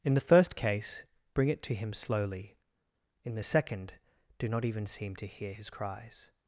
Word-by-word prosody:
In 140 -2 +4
the 140 - +4
first 175 +3 +8
case 105 -2 -2 0.3
bring 135 0 +3
it 150 - -1
to 125 - -2
him 110 0 -6
slowly; 100 -3 -3 0.7
in 120 -2 -7
the 110 - -4
second 105 -7 +1 0.4
do 120 - -2
not 115 +2 -1
even 110 -3 -3
seem 100 -1 -4
to 105 - -8
hear 100 0 -9
his 105 +2 -10
cries. 110 +2 -9
110 Hz, 185 wpm, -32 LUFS, 100-120 Hz, 0.7 s, first